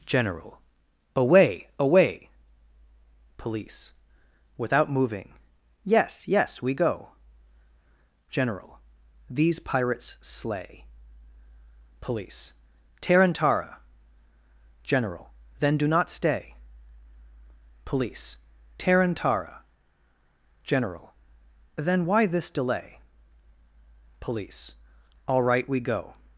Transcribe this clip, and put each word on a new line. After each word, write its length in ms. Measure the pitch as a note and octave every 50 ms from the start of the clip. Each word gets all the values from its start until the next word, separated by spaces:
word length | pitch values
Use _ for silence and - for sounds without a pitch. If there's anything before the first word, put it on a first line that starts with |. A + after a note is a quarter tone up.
| _
GENERAL: 560 | - - C3 A#2 G2+ F2 D#2+ - - - - _ _ _ _ _ _ _ _ _ _ _
Away, 540 | C3+ B2+ A#2+ E3+ G3 F3+ A#2+ F#2 - - - _ -
away! 500 | C#3+ C#3 D#3+ F#3+ E3+ G#2+ E2+ - - _ _ _ - _ _ _ _ _ _ - - _ - _ - _ _ _ _ _ _
POLICE: 560 | - - A#2+ A2 A2 G2 - - - - - _ _ _ _ - _ _ _ _ _ _ _ _
(without 340 | - B2 G#2+ C#3 C#3+ D3+ D3
moving) 440 | C#3+ C3 C3 A#2 A2 G2 - - - - - _ _ _ _ _ _ _ _
Yes, 440 | F#3+ A3 A3 - - - - -
yes, 340 | - F#3 G3+ C#3+ - - -
we 120 | - B2+ C3+
go. 380 | C#3 F3 D3 F#2+ - - - - _ - - - - - _ _ - _ _ _ _ _ _ _ _ _ _ _ _ _ _
GENERAL: 500 | - D3 C3 A#2+ G#2 F2+ - - - - - - - _ _ - _ - - -
These 300 | C3 C#3 D#3 E3+ D#3+ -
pirates 580 | - - - C3 B2+ B2 A#2+ - - - - -
slay. 680 | - - - - - A#2 G#2 F#2+ F2+ - - - - - - - - - - - - - - - - - - - - - - - - _ - -
POLICE: 520 | - - B2 G#2+ G2 - - - - - - _ _ _ _ _ _ _ _ _
Tarantara! 800 | - - F3+ F#3 F#3+ F3+ E3 - D#3+ C#3+ A#2 F#2+ E2 - - - - - - - - - _ - - _ _ _ _ _ _ _ - - _ _ -
GENERAL: 500 | - C#3 C3 A#2 G2 F2 - - - - - - - - -
Then 180 | D3+ C#3+ D3+
do 100 | C#3+ D3
not 220 | D3 D#3 E3+ E3+ -
stay. 460 | - - - D#3+ C3 G2 - - - - - - - - - - - - - - - - - - - - - - - - - - - - -
POLICE: 520 | - - C3 B2+ G#2 - - - - - - _ - - - - - - -
Tarantara! 840 | - F#3 F#3 F#3 F#3 F3+ E3 - - C#3+ A2+ G2 - - - - _ _ _ _ _ _ _ _ _ _ _ _ _ _ _ _ _ _ _ _ _
GENERAL: 500 | - C#3+ C3 B2 G2 F2 D#2+ - - _ _ _ - - - _ - _ - - _ _
Then 320 | - C#3+ E3+ F#3 F#3 F3
why 220 | E3 G3 A3 A3+
this 240 | F#3 E3 F3 - -
delay? 500 | - D3 B2+ B2 A#2 F#2 - - - - - _ _ - - _ _ _ _ - _ _ - _ _ - - - - - - - - _
POLICE: 540 | - - A#2+ A2 F#2+ - - - - - - - - - - - _ _ _ - _
All 160 | - C3 C3
right, 260 | B2 B2 B2 B2+ - -
we 120 | C3+ B2+
go. 340 | A#2+ B2 A2+ F#2+ E2 - - - - - _